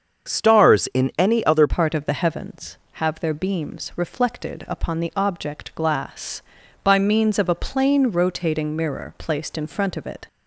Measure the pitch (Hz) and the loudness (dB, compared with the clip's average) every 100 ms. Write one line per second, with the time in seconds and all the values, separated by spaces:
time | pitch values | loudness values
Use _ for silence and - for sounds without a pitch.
0 | _ _ - - 220 220 156 107 - 131 | _ _ -10 2 6 8 8 6 4 0
1 | 131 - 196 233 - 156 147 - 160 151 | 0 2 2 2 2 4 4 4 0 0
2 | 143 139 170 - - - - - _ - | -4 -2 -2 -2 -12 -14 -18 -18 _ -4
3 | 160 156 165 151 190 190 147 - - - | -4 -2 -4 -2 -2 -2 -4 -8 -10 -6
4 | 175 - 247 - - - - - - 165 | -6 0 -2 -2 -10 -10 -10 -4 -2 -2
5 | 170 - 202 175 151 151 - - 160 143 | -2 0 -2 -2 -10 -10 -14 -4 -2 -2
6 | 135 - - - _ - - _ 196 196 | -4 -12 -14 -14 _ -20 -20 _ 2 2
7 | 202 214 214 208 180 170 - 262 269 285 | 2 2 2 0 0 -2 -2 0 2 2
8 | 262 175 180 175 170 156 151 156 160 135 | 2 2 0 0 -2 -2 -2 -2 -4 -4
9 | 143 - - 147 - - 151 - 196 185 | -10 -10 -4 -4 -4 -6 -6 -2 -2 -4
10 | - - - _ | -8 -12 -16 _